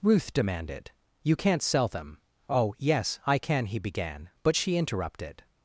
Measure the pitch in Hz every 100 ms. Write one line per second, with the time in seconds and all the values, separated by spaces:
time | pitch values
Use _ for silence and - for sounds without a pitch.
0 | 202 214 - - 101 85 80 69 - _
1 | _ _ 147 160 202 170 - 143 127 87
2 | 73 78 _ _ - 131 110 110 135 147
3 | 95 - - 139 - 143 110 110 92 98
4 | 85 73 85 _ 156 160 - 175 165 95
5 | 82 - 76 - _ _